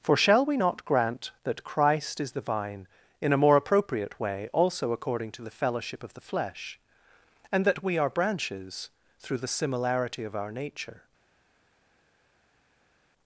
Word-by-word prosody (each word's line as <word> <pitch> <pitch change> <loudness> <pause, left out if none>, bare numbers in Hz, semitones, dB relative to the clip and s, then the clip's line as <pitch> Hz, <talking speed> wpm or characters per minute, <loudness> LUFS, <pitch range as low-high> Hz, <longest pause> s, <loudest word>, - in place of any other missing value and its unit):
For 150 - +4
shall 210 - +8
we 290 -1 0
not 180 -7 +1
grant 120 0 +1
that - - -5
Christ 150 0 +2
is 135 -4 -5
the - - -5
Vine 100 -3 -5 0.3
in 145 -2 +2
a - - +4
more 145 0 +8
appropriate 195 - +1
way 100 0 -4
also 170 -7 +2
according 115 -2 -4
to 120 - -13
the 110 - -10
fellowship 120 +1 -4
of - - -13
the - - -17
flesh, - - -6 0.7
and 190 +1 +2
that 195 -1 +3
we 180 -3 0
are 145 -3 +2
branches 145 - -3 0.3
through 130 - -4
the 130 - -6
similarity 125 -3 -1
of 110 0 -8
our 105 0 -5
nature? 140 +6 -9
130 Hz, 155 wpm, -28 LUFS, 110-160 Hz, 0.7 s, shall